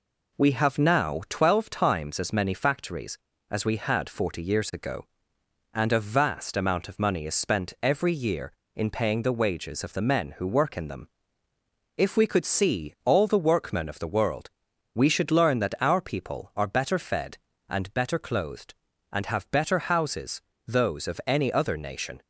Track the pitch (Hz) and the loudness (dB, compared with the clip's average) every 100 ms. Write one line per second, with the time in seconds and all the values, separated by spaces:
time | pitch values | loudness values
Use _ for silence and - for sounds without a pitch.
0 | _ _ _ - 143 123 143 - 151 175 | _ _ _ 2 2 4 0 4 4 4
1 | 80 73 - - 160 208 214 - 165 92 | 2 -4 -6 2 4 4 0 0 2 2
2 | 73 - 90 104 98 95 143 139 - 82 | -2 -6 -2 0 0 0 0 -2 -6 -8
3 | 55 - _ _ _ 104 110 110 - 113 | -8 -14 _ _ _ -4 -2 -2 -2 -2
4 | 71 - 90 85 85 107 104 80 - 64 | -2 -4 -4 -2 0 0 0 -8 -8 -8
5 | - _ _ _ _ _ _ 113 110 113 | -12 _ _ _ _ _ _ -2 2 2
6 | 104 120 143 82 - 101 95 90 92 - | 2 0 0 -2 -4 -2 0 0 -4 -2
7 | 104 87 76 - - 104 90 - 127 143 | 0 0 -4 -6 0 0 -2 -2 -2 0
8 | 175 160 120 80 67 _ _ - 107 - | 0 0 -2 -2 -6 _ _ -4 -4 0
9 | 113 110 120 117 110 82 - 76 85 95 | 0 0 0 0 0 -2 -6 -8 -6 -2
10 | 113 135 73 - 92 120 156 - 78 67 | 0 0 -2 -6 0 0 0 -4 -8 -10
11 | - _ _ _ _ _ _ _ _ - | -14 _ _ _ _ _ _ _ _ -2
12 | 190 - 220 185 - - 196 98 76 _ | 2 4 4 4 0 0 2 0 -6 _
13 | - 165 208 208 156 170 - 90 78 - | 2 4 4 2 4 2 2 -4 -4 -6
14 | 82 104 101 65 - _ _ _ _ 110 | -2 2 2 -2 -12 _ _ _ _ 2
15 | 143 - 156 160 165 127 101 - 135 180 | 2 4 2 4 4 4 0 0 2 2
16 | - 95 - 67 - - 104 127 139 185 | 0 -8 -6 -10 -6 -2 0 0 0 -2
17 | - 85 69 - _ _ - 98 95 - | 0 -4 -4 -12 _ _ -4 -4 -2 -2
18 | 127 170 - 110 76 64 - - _ _ | -2 -4 -2 -4 -2 -10 -16 -20 _ _
19 | _ 101 98 110 - 139 156 180 - 175 | _ -6 -2 -4 0 -2 2 -2 2 0
20 | 156 - 65 - _ _ - 123 113 73 | 0 -4 -8 -12 _ _ -2 2 2 0
21 | - 85 - 143 131 135 156 78 73 65 | -6 -4 -2 0 2 0 0 -2 -6 -8
22 | - 62 | -10 -10